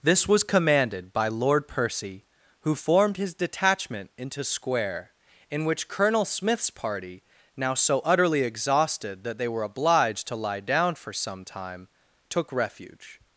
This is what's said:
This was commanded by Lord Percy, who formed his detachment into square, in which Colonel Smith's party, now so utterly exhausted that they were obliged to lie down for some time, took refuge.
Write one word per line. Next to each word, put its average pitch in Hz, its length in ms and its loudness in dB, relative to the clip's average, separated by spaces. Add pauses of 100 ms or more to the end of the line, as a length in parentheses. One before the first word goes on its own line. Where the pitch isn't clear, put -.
This 170 240 4
was 202 160 6
commanded 131 680 2
by 110 140 2
Lord 131 400 2
Percy, 101 580 -4 (360)
who 156 120 0
formed 185 440 2
his 185 180 -4
detachment 175 800 -2
into 135 260 -8
square, 101 720 -2 (380)
in 156 120 -4
which 156 240 -2
Colonel 214 380 2
Smith's - 460 0
party, 92 500 -8 (340)
now 131 200 0
so 135 300 2
utterly 165 380 4
exhausted 113 840 -2
that 117 140 -6
they 123 100 -2
were 113 140 -2
obliged 127 680 0
to 120 80 -6
lie 104 240 -4
down 151 340 0
for - 160 -14
some 95 320 -8
time, 92 460 -12 (420)
took 165 220 -4
refuge. - 680 -6 (160)